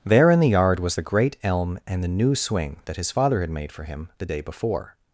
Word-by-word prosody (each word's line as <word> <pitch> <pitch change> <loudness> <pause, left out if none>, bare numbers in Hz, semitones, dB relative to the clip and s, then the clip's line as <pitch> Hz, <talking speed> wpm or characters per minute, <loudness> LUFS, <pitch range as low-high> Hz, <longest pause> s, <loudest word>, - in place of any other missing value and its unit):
There 115 +12 +7
in 170 - +6
the 155 -4 +5
yard 95 -3 +3
was 90 -1 -2
the 85 - -4
great 115 - 0
elm 90 -1 -2
and 90 -2 -4
the - - -3
new 115 +10 +1
swing 85 - -1
that - - -9
his 90 - -2
father 130 -4 +1
had 85 - -4
made 75 -2 -8
for 75 - -14
him 75 +2 -12
the - - -8
day 75 - -6
before. - - -6
90 Hz, 255 wpm, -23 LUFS, 85-115 Hz, -, There